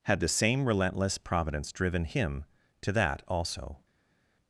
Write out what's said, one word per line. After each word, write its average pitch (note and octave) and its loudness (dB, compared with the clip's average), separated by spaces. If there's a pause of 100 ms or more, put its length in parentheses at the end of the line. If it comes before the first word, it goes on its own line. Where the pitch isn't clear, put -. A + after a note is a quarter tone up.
Had F#2+ 2
the E2+ 2
same B2+ 2
relentless F#2+ 2
Providence D2+ -2
driven F2 0
him C#2+ -2 (360)
to - -2
that F#2 0
also? E2+ -4 (680)